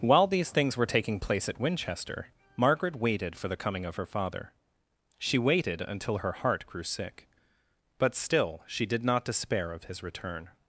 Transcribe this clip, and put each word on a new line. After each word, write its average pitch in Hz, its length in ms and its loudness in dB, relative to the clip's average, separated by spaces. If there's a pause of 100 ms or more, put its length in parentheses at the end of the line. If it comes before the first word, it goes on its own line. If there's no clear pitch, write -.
While 147 240 8
these 190 240 0
things 139 260 2
were 120 120 2
taking 107 320 2
place - 280 -2
at - 120 -6
Winchester, - 680 -4 (280)
Margaret 151 380 4
waited 104 400 0
for - 120 -8
the 92 80 -2
coming 95 300 -4
of 85 120 -6
her 92 100 -4
father. - 480 -4 (640)
She - 200 0
waited 120 440 2
until 101 360 -4
her 95 140 -2
heart 110 340 -2
grew 85 180 -10
sick, - 440 -8 (720)
but 127 160 2
still 92 520 0
she - 200 -2
did 117 180 0
not 123 220 2
despair 92 460 -2
of 82 120 -10
his - 180 -10
return. 87 480 -8 (180)